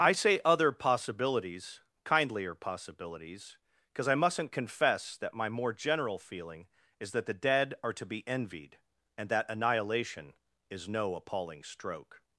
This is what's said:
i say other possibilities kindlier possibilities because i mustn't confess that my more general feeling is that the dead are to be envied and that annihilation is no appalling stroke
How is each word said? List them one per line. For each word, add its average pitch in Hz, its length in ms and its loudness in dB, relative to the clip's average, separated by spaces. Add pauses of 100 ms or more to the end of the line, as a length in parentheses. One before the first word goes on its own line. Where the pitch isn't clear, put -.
i 170 120 8
say 190 300 4
other 160 280 8
possibilities 117 1080 0 (240)
kindlier 110 500 2
possibilities 85 1040 -10 (340)
because 131 140 -2
i 135 80 6
mustn't 165 360 2
confess 123 680 0
that - 180 -6
my 110 120 -2
more 117 260 -2
general 135 440 -2
feeling 85 480 -12 (340)
is 98 120 -8
that 117 160 0
the 113 80 -4
dead 135 400 2 (100)
are 117 80 -2
to - 140 -10
be 110 200 -8
envied 90 520 -6 (400)
and 107 100 -8
that 110 220 2
annihilation 110 840 0 (380)
is 92 180 -8
no 104 280 -2
appalling 82 480 -8
stroke - 580 -12 (160)